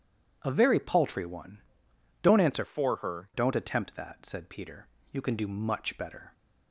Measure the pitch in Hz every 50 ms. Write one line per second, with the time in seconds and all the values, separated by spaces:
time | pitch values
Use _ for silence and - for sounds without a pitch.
0 | _ _ _ _ _ _ _ _ - 143 131 170 233 277 233 147 - - - 175
1 | 147 - - - 87 87 87 85 76 92 104 104 - _ _ _ _ _ _ _
2 | _ _ _ _ - 175 214 214 180 143 - - 101 - - 151 143 131 113 -
3 | - 95 87 85 92 - _ - 117 127 123 117 - - - 120 104 - - -
4 | 82 - - _ - - - 92 82 _ - - 92 - - - - _ _ _
5 | _ _ - 139 - 135 117 104 107 101 101 101 110 110 107 - - - - -
6 | 87 85 - - - - _ _ _ _ _ _ _ _